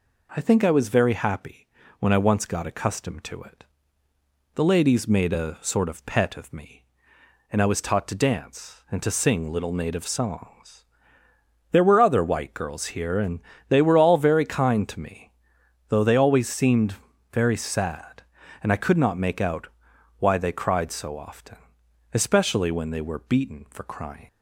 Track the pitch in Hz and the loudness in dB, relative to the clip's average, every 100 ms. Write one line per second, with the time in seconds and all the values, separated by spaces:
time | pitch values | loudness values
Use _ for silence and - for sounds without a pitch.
0 | _ _ _ - - 226 196 151 113 123 | _ _ _ -4 4 4 6 2 4 4
1 | 123 110 107 98 - - _ _ - _ | 4 2 -2 -4 -10 -20 _ _ -20 _
2 | 101 98 101 104 - 87 80 - 110 - | 2 4 4 2 -2 -6 -8 -4 -4 -4
3 | - 80 - 92 - _ - _ _ _ | -12 -12 -14 -14 -16 _ -20 _ _ _
4 | _ _ _ _ _ - 156 185 147 120 | _ _ _ _ _ 0 2 4 4 2
5 | 110 101 90 85 80 82 - 104 85 80 | 4 2 2 0 -4 -6 -4 -2 -2 -6
6 | - 120 95 - - 76 - - _ _ | -2 -2 -2 -6 -16 -16 -18 -20 _ _
7 | _ _ _ _ _ 107 101 101 - 101 | _ _ _ _ _ 0 0 0 0 -2
8 | - 98 135 95 71 - - - _ 95 | -2 -2 0 0 -8 -20 -20 -20 _ -6
9 | 107 - 143 95 80 85 87 87 82 85 | -4 -2 0 0 -2 -4 -4 -4 -4 -6
10 | - - 117 - - _ - - _ _ | -8 -4 -4 -6 -14 _ -20 -20 _ _
11 | _ _ _ _ _ _ _ 170 180 202 | _ _ _ _ _ _ _ 4 6 6
12 | 233 120 85 80 73 - 78 73 - 92 | 6 4 0 -2 -6 -10 -10 -8 -10 -6
13 | 82 95 98 85 - - _ 135 160 160 | -4 -2 -2 -6 -12 -20 _ 2 4 6
14 | 160 170 147 156 151 - 131 113 95 - | 6 4 4 2 0 0 0 0 -2 -8
15 | 76 - - _ _ _ _ _ _ 107 | -14 -16 -20 _ _ _ _ _ _ 0
16 | 107 120 139 135 117 - 135 120 107 95 | 2 4 4 2 0 -2 2 2 0 -6
17 | _ _ _ 117 120 107 - - 92 78 | _ _ _ -2 -2 -2 -4 -4 -4 -8
18 | - - _ _ - - 107 101 - 175 | -18 -20 _ _ -20 -8 -2 -2 2 2
19 | 123 90 92 - 95 80 - _ _ _ | 2 0 -4 -2 -4 -4 -10 _ _ _
20 | _ _ 101 95 87 - - 92 82 - | _ _ 0 2 -2 -4 -2 -2 -2 -8
21 | 76 76 - - - - _ _ _ _ | -10 -12 -14 -20 -20 -20 _ _ _ _
22 | _ 123 - 202 190 107 87 82 80 80 | _ -4 2 2 2 -2 -2 -2 -4 -6
23 | 78 78 _ 127 135 73 73 - - - | -6 -10 _ -2 -2 -12 -18 -18 -16 -12
24 | 76 73 - _ | -12 -14 -20 _